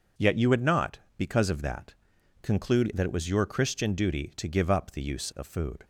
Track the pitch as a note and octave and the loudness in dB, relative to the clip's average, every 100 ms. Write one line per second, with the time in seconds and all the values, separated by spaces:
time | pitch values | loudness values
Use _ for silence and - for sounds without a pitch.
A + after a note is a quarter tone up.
0 | _ _ - G#2+ A#2+ B2 C3 D#3+ C2 - | _ _ 2 4 2 4 2 0 -2 -10
1 | _ - F#2 A#2 G2 D2+ C#2+ A#1+ - _ | _ -6 0 2 2 0 -4 -8 -12 _
2 | _ _ _ _ - G2+ - B2 A#2 F#2+ | _ _ _ _ -2 -2 2 2 2 0
3 | F2+ F2+ D#2+ G2+ G2+ - C3 - A2 F#2 | -2 -2 0 0 0 0 -2 -2 -2 0
4 | G2+ D2+ C#2 - E2 F#2 F2 F#2+ - - | 0 -2 -6 -8 -2 0 2 0 0 -8
5 | C#2 C2 - - - F2 D2 G#1+ | -6 -6 -8 -10 -8 -6 -6 -6